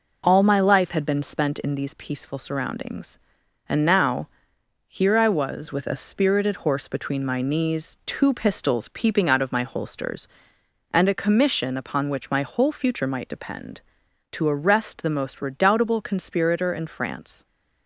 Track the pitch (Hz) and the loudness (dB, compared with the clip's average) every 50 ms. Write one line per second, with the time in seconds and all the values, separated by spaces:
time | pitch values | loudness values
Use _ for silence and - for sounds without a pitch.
0 | _ _ _ _ - 185 185 196 202 208 208 196 190 196 202 190 185 - - 165 | _ _ _ _ 4 6 6 6 6 6 6 6 6 6 6 6 4 2 -2 -2
1 | 147 151 143 143 143 - - - 151 143 147 - - 143 143 139 139 139 - - | 0 0 0 -2 -2 -4 -2 0 0 0 0 -2 -4 -4 -2 -2 -4 -6 -8 -12
2 | - - 147 - - - - 135 - - 143 139 127 - - - - - - - | -8 -8 -8 -8 -6 -10 -10 -10 -6 -6 -4 -4 -2 -4 -4 -6 -8 -8 -8 -10
3 | - - - _ _ _ _ _ _ _ _ _ _ - - 151 151 160 185 196 | -12 -14 -18 _ _ _ _ _ _ _ _ _ _ -2 0 2 2 4 4 4
4 | 147 131 123 151 156 _ _ _ _ _ _ _ _ _ _ _ _ _ _ - | 4 2 0 -4 -6 _ _ _ _ _ _ _ _ _ _ _ _ _ _ 0
5 | 185 190 214 226 226 220 196 151 139 135 - - 156 - 143 143 - - - - | 2 4 4 4 4 4 2 0 0 -2 -4 -8 -8 -6 -6 -6 -4 -4 -6 -6
6 | - - - - 196 190 196 202 196 208 196 - - 156 135 139 - - - 143 | -8 -14 -2 0 2 2 2 2 0 0 -4 0 0 0 0 0 -4 -6 -8 -6
7 | - - 143 135 135 135 127 127 127 135 147 160 160 160 160 160 160 - - _ | -4 -4 -4 -2 -2 -2 -2 -2 0 0 0 0 0 0 -2 -4 -6 -10 -20 _
8 | _ - - - 277 277 247 - - 214 185 - - - 120 117 - - _ - | _ -10 -6 0 0 0 0 2 0 -2 -2 0 0 0 0 0 -2 -8 _ -2
9 | - 226 214 208 185 156 131 131 135 131 - 123 123 - - 120 107 - - - | -2 2 2 2 4 4 4 4 2 0 0 -2 -2 -2 -4 -6 -6 -6 -8 -8
10 | - 50 50 - - _ _ _ _ _ _ _ _ _ _ _ _ _ - 170 | -6 -6 -6 -8 -12 _ _ _ _ _ _ _ _ _ _ _ _ _ 2 2
11 | 185 196 196 - - 208 208 226 277 269 - - - 131 127 131 - - - 143 | 4 2 0 0 0 2 4 4 4 2 2 -2 -4 -4 -4 -6 -6 -4 -2 -2
12 | 143 143 143 135 - - 139 135 143 - - - 254 302 294 - - 254 240 - | -2 0 -4 -6 -4 -2 -2 -2 -2 -2 0 0 0 0 0 0 -2 -2 0 0
13 | 139 135 135 127 - _ - - - - - 50 - - - - _ _ _ _ | -2 -2 -2 -4 -6 _ -10 -10 -10 -10 -10 -10 -10 -12 -14 -16 _ _ _ _
14 | _ _ _ _ _ _ - - 160 151 147 143 147 190 202 220 214 - - - | _ _ _ _ _ _ -6 -2 0 0 0 2 4 4 4 4 2 -4 -12 -4
15 | - 160 156 143 135 127 - - - 135 131 _ 185 190 214 226 233 214 226 220 | -4 -2 0 0 -2 -4 -6 -8 -8 -8 0 _ 4 4 4 4 2 0 0 -2
16 | - - 202 185 - - - 175 165 165 170 175 180 180 175 - 160 156 - - | -2 -4 -4 -4 -4 -4 -2 0 2 2 2 0 -2 -4 -2 -4 -8 -10 -6 -6
17 | 127 87 65 - - - - - - _ _ _ _ _ _ _ _ | -6 -6 -6 -10 -14 -18 -20 -20 -20 _ _ _ _ _ _ _ _